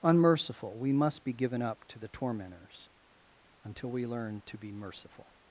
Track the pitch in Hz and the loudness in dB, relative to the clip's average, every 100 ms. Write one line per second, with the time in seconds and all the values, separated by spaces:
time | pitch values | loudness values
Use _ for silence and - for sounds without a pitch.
0 | 170 170 170 160 - - 104 110 135 139 | 8 8 8 6 0 -6 -8 -4 0 2
1 | 151 - 131 117 127 120 120 110 - 110 | 2 0 -6 -2 -2 0 -2 -6 -12 -14
2 | 110 - 123 110 92 87 87 - - _ | -14 -4 -4 -4 -8 -14 -20 -20 -20 _
3 | _ _ _ _ _ _ 107 104 127 123 | _ _ _ _ _ _ -14 -8 -4 -2
4 | 120 120 110 104 - 107 107 101 101 - | -2 -4 -4 -6 -10 -12 -10 -10 -10 -12
5 | - - - _ _ | -16 -20 -20 _ _